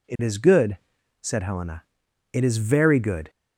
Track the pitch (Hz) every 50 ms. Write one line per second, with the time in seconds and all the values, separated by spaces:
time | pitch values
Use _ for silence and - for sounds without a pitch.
0 | _ _ 123 - 120 113 101 104 117 175 190 165 120 101 92 _ _ _ _ _
1 | _ _ _ _ - - - 110 92 101 98 90 87 85 80 82 _ _ _ _
2 | _ _ _ _ _ _ - 127 127 127 113 113 107 107 139 147 156 160 147 131
3 | 104 104 92 80 78 - _ _ _ _ _